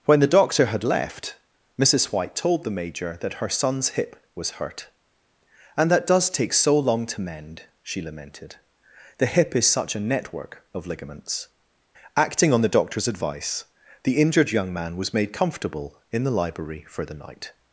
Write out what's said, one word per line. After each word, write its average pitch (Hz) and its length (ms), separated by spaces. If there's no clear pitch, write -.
When 151 140
the 143 80
doctor 151 380
had 104 180
left, - 560
Missus 135 340
White 90 240
told 175 280
the 113 80
major 87 500
that 98 140
her 110 140
son's 131 400
hip - 260
was - 280
hurt. - 260
"And 160 160
that 175 140
does 180 240
take - 240
so 147 260
long 117 280
to - 140
mend," 80 420
she - 200
lamented. 76 540
"The 131 80
hip 160 320
is 113 100
such - 280
a 104 100
network 95 580
of 87 140
ligaments." 73 640
Acting 156 380
on 117 80
the 104 120
doctor's 107 360
advice, 80 560
the 135 180
injured 156 300
young 95 200
man 85 240
was 95 160
made 104 220
comfortable 78 680
in 117 100
the 131 160
library 80 480
for - 180
the 78 100
night. - 360